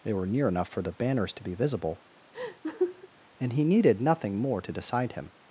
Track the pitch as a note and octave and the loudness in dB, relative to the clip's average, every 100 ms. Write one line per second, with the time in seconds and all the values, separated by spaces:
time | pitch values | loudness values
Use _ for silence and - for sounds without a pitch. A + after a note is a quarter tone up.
0 | - G2+ F#2 B2 C3 F2+ F2 - F2+ - | -2 -2 0 2 2 2 -2 -4 -6 -2
1 | B2 C3+ F#2 - F#2+ F2+ C#3+ A2 E2 E2 | 0 0 -2 -4 -8 -2 0 0 -4 -6
2 | - - - A4+ B4 - D#4 - F4+ - | -14 -20 -20 -12 -12 -8 -10 -2 -4 -4
3 | - - - - B2+ B2 D3+ G#3 F3+ G2+ | -20 -20 -20 -6 -2 2 4 6 6 6
4 | C#3 E3 G#2 G2 C3+ G#2 - F#2 - A#2+ | 2 0 0 -2 0 -2 -4 -6 -2 -2
5 | B2+ - D2+ - - | -2 -6 -12 -18 -20